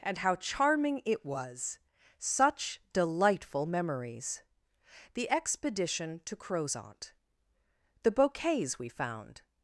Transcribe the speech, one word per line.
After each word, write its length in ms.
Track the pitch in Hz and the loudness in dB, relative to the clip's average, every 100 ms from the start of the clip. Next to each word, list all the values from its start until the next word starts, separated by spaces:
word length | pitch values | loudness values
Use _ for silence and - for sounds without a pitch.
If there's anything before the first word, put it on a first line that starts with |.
And 180 | - 185 | -4 0
how 180 | 190 180 | 2 0
charming 640 | - - 285 302 294 277 | -4 2 4 6 2 0
it 220 | 220 220 139 | 0 -2 -2
was! 520 | 139 127 127 - - _ _ _ _ | -6 -6 -8 -8 -10 _ _ _ _
Such 600 | - - 269 - - - _ | -4 4 4 4 -8 -8 _
delightful 720 | 190 170 165 202 196 - 143 156 | 0 0 4 4 2 -2 -2 0
memories! 760 | 175 175 135 120 117 - - _ _ _ _ _ - - | -2 -2 -4 -6 -10 -10 -10 _ _ _ _ _ -20 -10
The 180 | - 226 | -6 0
expedition 920 | 302 - - 294 202 170 - 160 165 | 0 0 -2 -2 0 0 -2 -4 -8
to 120 | - 202 | -10 -12
Crozant! 760 | - 175 147 120 104 104 - _ _ _ _ _ _ _ _ _ | -4 -2 -2 -4 -8 -16 -18 _ _ _ _ _ _ _ _ _
The 100 | 233 | 2
bouquets 680 | 214 277 - 330 294 139 - | 4 2 4 0 0 0 -6
we 100 | 120 | -10
found! 540 | - 127 110 107 113 _ _ | -6 -6 -6 -12 -20 _ _